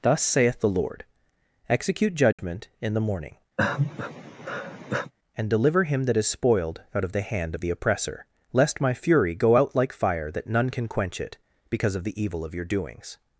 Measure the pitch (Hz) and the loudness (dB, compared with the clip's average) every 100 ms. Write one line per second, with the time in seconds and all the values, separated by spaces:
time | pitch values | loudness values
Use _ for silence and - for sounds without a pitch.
0 | 117 151 - 139 120 - 107 92 - - | 2 2 2 2 2 2 0 0 -2 -8
1 | - _ _ _ _ _ - 123 - - | -18 _ _ _ _ _ -4 -2 0 0
2 | 214 165 123 - 90 87 - _ 110 107 | -2 4 2 2 -6 -8 -12 _ -4 -2
3 | 110 95 73 - _ - 107 - - - | 0 -4 -6 -16 _ -4 -2 0 -4 -4
4 | - - - - - - - - - - | -12 -12 -18 -16 -12 -10 -12 -16 -6 -6
5 | - _ _ - 107 110 131 175 170 135 | -6 _ _ -6 0 4 4 4 2 0
6 | 131 107 107 - 127 107 82 85 - 101 | 2 2 0 0 2 4 2 -6 -6 -4
7 | 92 101 95 104 82 82 87 85 110 101 | -2 -4 -4 -4 -4 -4 -4 -2 0 0
8 | - - - _ _ 123 151 - 135 120 | -4 -8 -18 _ _ 2 2 2 -2 0
9 | - 160 90 87 117 120 139 127 123 - | 4 4 4 4 6 6 4 2 0 0
10 | 101 85 76 - - 113 127 127 113 - | 0 0 -4 -8 -2 0 0 -2 -4 -2
11 | 95 - - - _ _ _ 117 110 95 | -4 -4 -10 -10 _ _ _ 0 0 0
12 | 98 104 104 87 80 87 87 101 76 57 | -4 -4 -4 -4 -6 -6 -2 -2 -2 -12
13 | - - _ | -18 -20 _